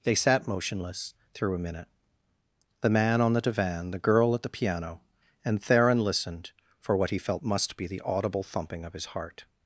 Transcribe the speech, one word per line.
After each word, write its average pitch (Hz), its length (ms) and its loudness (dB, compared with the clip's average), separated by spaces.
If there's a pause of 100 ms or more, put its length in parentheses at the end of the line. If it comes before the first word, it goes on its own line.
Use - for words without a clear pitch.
They 117 120 2
sat - 320 2
motionless 92 640 -6 (200)
through 98 220 -2
a 87 40 -4
minute 85 280 -8 (960)
the 113 80 4
man 110 320 4
on 117 120 4
the 117 80 2
divan, 90 480 -2
the 92 80 -6
girl 117 380 4
at - 80 -6
the 123 60 -6
piano 85 520 -4 (420)
and 107 180 0
Theron 120 420 4
listened 87 480 -4 (280)
for 104 160 -2
what 95 140 0
he 98 80 -2
felt 92 240 -4
must 101 340 -2
be 92 120 -8
the 98 160 -10
audible 98 400 -2
thumping 85 420 -6
of 85 80 -12
his - 140 -10
heart. - 400 -12 (180)